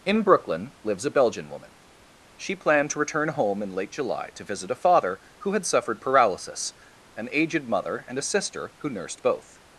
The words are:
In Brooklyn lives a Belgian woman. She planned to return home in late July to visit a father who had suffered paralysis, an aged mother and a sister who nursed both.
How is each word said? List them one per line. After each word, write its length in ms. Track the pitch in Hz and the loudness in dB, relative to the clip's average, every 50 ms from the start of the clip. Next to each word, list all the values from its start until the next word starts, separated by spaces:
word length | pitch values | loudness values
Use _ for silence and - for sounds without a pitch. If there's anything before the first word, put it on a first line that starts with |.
| _ | _
In 200 | 185 208 220 202 | 0 0 2 6
Brooklyn 480 | 196 170 - - - 82 82 101 139 - - | 4 4 4 4 -2 -4 -4 -6 -10 -14 -8
lives 240 | - 107 104 90 107 | -4 -4 -4 -2 -4
a 60 | 143 | -2
Belgian 380 | - 143 127 113 95 92 78 73 | 2 4 2 2 2 -4 -10 -12
woman. 260 | 71 69 - - - - - - - - - - - _ _ - - | -14 -16 -16 -20 -20 -20 -20 -20 -20 -20 -20 -20 -20 _ _ -20 -20
She 200 | - - - 196 | -14 -8 -8 -8
planned 340 | 185 - 170 151 147 143 147 | -2 2 4 4 4 4 0
to 80 | - 147 | -2 -2
return 300 | 147 - - 156 151 160 | -4 -2 0 -2 -2 -2
home 320 | 156 151 123 104 98 101 | 0 0 0 0 0 -2
in 80 | 107 95 | -4 -4
late 220 | 90 92 98 - | -4 -4 -6 -4
July 400 | - - 139 107 80 69 71 - - | -6 -6 -4 -4 -4 -4 -6 -10 -12
to 100 | - 98 | -16 -10
visit 280 | 82 101 92 92 92 | -8 -8 -8 -6 -8
a 40 | 127 | -8
father 460 | - - 175 180 156 - 92 95 - - - - - | 2 4 6 6 6 4 2 -4 -6 -12 -20 -20 -8
who 140 | - 202 190 | -6 -4 -2
had 100 | 214 180 | -2 -2
suffered 380 | - - 127 - - 113 - | 2 2 2 2 0 -6 -4
paralysis, 720 | - 135 131 135 120 104 90 - - - - - - - - - - - - - - - - | 0 6 6 6 6 6 2 -2 -8 -12 -10 -8 -10 -10 -10 -14 -20 -20 -20 -20 -20 -16 -12
an 140 | 113 110 123 | -10 -10 -2
aged 380 | - 147 160 156 160 160 139 117 | 0 0 0 2 0 -4 -2 0
mother 340 | 107 92 82 82 98 127 - | -2 -2 -2 -2 -6 -6 -8
and 100 | - 123 | -8 -8
a 100 | 135 - | -6 -4
sister 460 | - - 202 196 - - 73 76 - - - | -2 -2 -2 -2 -4 -8 -8 -10 -10 -12 -8
who 100 | - 147 | -8 -8
nursed 320 | 123 92 78 - - - | -6 -6 -8 -10 -12 -2
both. 400 | - 123 - - - - - - - - - | 0 0 0 0 -6 -20 -20 -20 -20 -20 -20